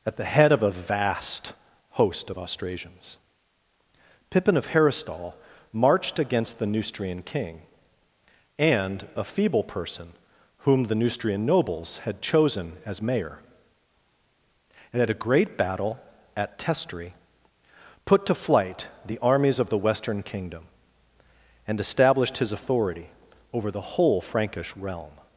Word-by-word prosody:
At - - -5
the - - -5
head 150 +1 +7
of 140 -7 +5
a 100 - +4
vast 100 +2 -1 0.4
host - - 0
of - - -8
Austrasians, 90 -2 -8 1.1
Pippin 185 +2 +4
of - - 0
Heristal 155 -5 +1 0.4
marched 140 +12 +3
against 120 -6 -1
the 110 - -2
Neustrian 105 -4 -4
king 80 -2 -7 0.9
and 100 -10 +2
a - - -5
feeble 210 +2 +1
person 85 0 -8 0.5
whom 135 -2 +4
the 110 -1 -2
Neustrian 115 -2 -1
nobles 155 - +1
had - - -6
chosen 115 - +2
as 100 0 -8
mayor, 110 - -3 1.5
and 120 - +2
at 115 - +2
a 110 - -3
great - - +3
battle - - -2 0.3
at - - -5
Testri 85 0 -4 0.9
put - - +5
to - - +3
flight - - +1 0.2
the 110 +2 -7
armies 135 +1 +4
of 125 - +1
the 110 - +1
Western 110 0 -1
kingdom 90 -5 -10 1.0
and 105 -1 -3
established 130 +3 +4
his 125 -5 -1
authority 100 -7 -2 0.4
over 105 -4 -3
the 100 -1 -9
whole 175 -3 +4
Frankish 105 -6 -4
realm. 85 -7 -10
110 Hz, 130 wpm, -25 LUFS, 95-130 Hz, 1.5 s, head